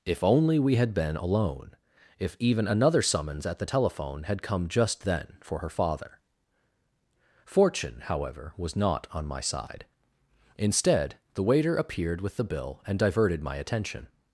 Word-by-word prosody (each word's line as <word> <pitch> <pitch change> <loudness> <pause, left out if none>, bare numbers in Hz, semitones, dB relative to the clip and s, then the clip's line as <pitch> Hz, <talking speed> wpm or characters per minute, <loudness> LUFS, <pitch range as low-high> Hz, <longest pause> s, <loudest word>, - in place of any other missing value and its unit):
If 85 -2 -2
only 155 +6 +6
we 135 -2 +4
had 120 -2 +2
been 80 -4 -1
alone 90 -4 -2 0.4
if - - -4
even 120 -3 +2
another 105 +1 +5
summons 75 0 0
at - - -4
the - - -3
telephone 75 +1 -1
had 100 +2 -4
come 95 -6 -2
just 110 +4 +1
then - - -3
for - - -6
her - - -7
father! - - -3 1.3
Fortune, 195 -2 +2
however, - - -6
was 85 +2 -6
not 100 -7 0
on 75 -1 -6
my 70 -1 -7
side. - - -4 0.7
Instead, 105 -1 +3 0.2
the 95 - -1
waiter 155 +9 +4
appeared 85 - -2
with 100 -1 -6
the 125 - 0
bill 70 -8 -7
and 100 -1 -2
diverted 100 -6 +3
my 70 -1 -6
attention. 105 +8 -5
100 Hz, 160 wpm, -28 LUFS, 80-115 Hz, 1.3 s, only